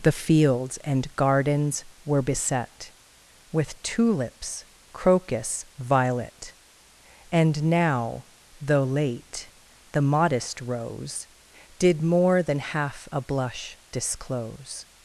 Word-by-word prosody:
The 160 - +7
fields 135 -5 +3
and 140 -1 -2
gardens 145 +1 +2 0.2
were 145 -2 +2
beset 135 0 -2 0.6
With 160 -3 -2
tulips, 220 - -1 0.3
crocus, 185 -1 +1
violet; 125 -3 0 0.8
And 160 -3 +3
now, 155 -8 +1 0.3
though 145 -2 +2
late, 135 -2 -3 0.4
the 150 - +1
modest 140 -3 +2
rose 120 -2 -7 0.5
Did 175 -4 +4
more 180 +2 +5
than 145 -3 -1
half 145 -2 -4
a 140 -3 -3
blush 130 -2 -5
disclose. 125 +1 -5
145 Hz, 95 wpm, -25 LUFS, 130-160 Hz, 0.8 s, The